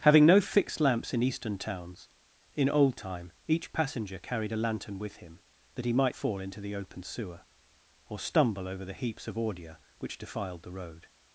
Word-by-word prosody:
Having 150 0 +10
no 185 +5 +10
fixed 200 -3 +1
lamps 130 -5 +3
in 120 - +2
eastern 120 -5 -1
towns, 90 -2 -7 0.5
in 140 -2 +4
old 140 -3 +5
time 90 -3 -8 0.2
each 160 +1 +1
passenger 120 -11 -2
carried 110 +1 -3
a - - -1
lantern 110 -3 -2
with 105 0 -7
him 85 -1 -17 0.3
that 125 - -5
he 120 - +2
might 130 0 +3
fall 100 -3 -2
into 95 +2 -8
the 100 0 -5
open 95 -2 -8
sewer, 90 -2 -7 0.7
or - - -8
stumble 100 -5 +2
over 95 0 -6
the 95 - -7
heaps 120 -2 -5
of 115 - -5
ordure 90 -8 -4 0.2
which - - -7
defiled 90 -4 -6
the 90 - -13
road. 85 -3 -11
105 Hz, 190 wpm, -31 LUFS, 95-125 Hz, 0.7 s, Having